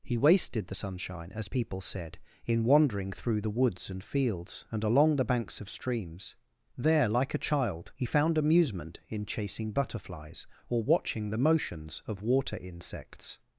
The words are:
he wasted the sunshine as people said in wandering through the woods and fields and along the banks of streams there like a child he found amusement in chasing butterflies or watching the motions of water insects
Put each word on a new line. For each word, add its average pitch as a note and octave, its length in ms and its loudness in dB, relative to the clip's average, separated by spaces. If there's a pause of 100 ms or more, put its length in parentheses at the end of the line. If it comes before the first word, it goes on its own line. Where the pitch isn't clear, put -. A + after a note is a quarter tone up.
he A#2+ 140 -2
wasted B2+ 500 4
the - 80 -4
sunshine F2+ 600 -6
as G#2+ 160 -4
people A2+ 340 -2
said E2+ 380 -6 (260)
in A#2 200 2
wandering A2+ 480 4
through G#2+ 280 0
the G#2+ 140 -2
woods A#2 340 0
and F#2 160 -6
fields G#2+ 680 -2
and G#2+ 120 -2
along C#3+ 340 4
the C3 80 2
banks A#2+ 340 0
of G2+ 120 -8
streams F#2 680 -4 (400)
there B2 320 2
like B2 240 2
a C#3+ 120 -2
child G#2+ 500 -2
he B2 100 -2
found D3+ 340 2
amusement D3 680 2
in G#2 180 -4
chasing G#2+ 460 -2
butterflies F#2+ 760 -6 (220)
or A#2 160 0
watching A2+ 460 0
the G#2+ 80 -2
motions A2+ 680 0
of G2 140 -4
water A#2+ 360 0
insects - 840 -6 (200)